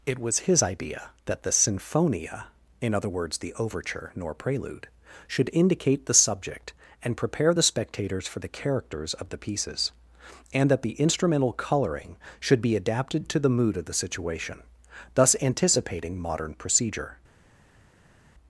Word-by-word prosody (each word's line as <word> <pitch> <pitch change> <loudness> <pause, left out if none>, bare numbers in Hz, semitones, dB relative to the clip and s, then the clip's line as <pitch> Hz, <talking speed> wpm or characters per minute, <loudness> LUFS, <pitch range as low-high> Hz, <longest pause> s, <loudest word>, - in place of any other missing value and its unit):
It 135 -2 -3
was 115 - 0
his 180 -4 +7
idea 95 +1 -6
that - - -5
the - - -4
Sinfonia, 110 - +2 0.3
in 115 -4 -1
other 100 - -2
words 85 -3 -4
the - - -10
Overture 110 -1 -6
nor - - -7
Prelude, - - -6 0.4
should - - -1
indicate 160 -6 +2
the 120 - -1
subject 100 -5 +5 0.3
and 120 -2 -3
prepare 150 +8 +1
the 170 -1 +2
spectators 100 - 0
for 105 - -8
the 95 - -10
characters 90 - -4
of - - -13
the - - -10
pieces, 105 0 -3 0.6
and 135 +1 +3
that 135 - +3
the 115 -1 -4
instrumental 150 -4 +2
coloring - - -3 0.2
should 135 -4 +3
be 115 -3 +1
adapted 130 - -3
to 160 - 0
the 140 -2 +3
mood 120 -5 +2
of 90 - -6
the - - -10
situation, 80 -1 -4 0.5
thus 130 0 +8
anticipating 95 - +1
modern 80 -3 -6
procedure. 105 +6 0
115 Hz, 150 wpm, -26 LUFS, 95-140 Hz, 0.6 s, thus